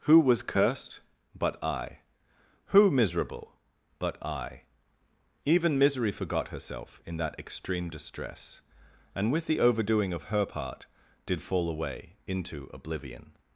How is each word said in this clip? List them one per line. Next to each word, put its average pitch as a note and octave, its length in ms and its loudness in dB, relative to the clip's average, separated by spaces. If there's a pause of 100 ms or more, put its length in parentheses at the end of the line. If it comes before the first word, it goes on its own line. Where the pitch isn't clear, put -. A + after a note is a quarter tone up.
Who D#3 140 10
was B2 220 6
cursed - 600 0 (340)
But - 280 -2
I? C2+ 360 -4 (680)
who G3+ 220 6
miserable E2 640 0 (460)
but F2 260 -2
I? C2+ 380 -6 (840)
even D#3+ 320 2
Misery C3 340 2
Forgot E2+ 360 -4
herself - 580 -10
in E2 120 -8
that D#2+ 200 -4
extreme F2 520 -6
distress, - 720 -10 (520)
And G#2+ 180 0
with D#3+ 140 -2
the D#3+ 140 0
overdoing G#2+ 520 2
of F2 120 -4
her G#2 220 0
part - 420 -8 (400)
Did F2 140 -2
fall F2 280 0
away D2 460 -6 (100)
into F2 480 -6
oblivion. C#2 600 -8 (220)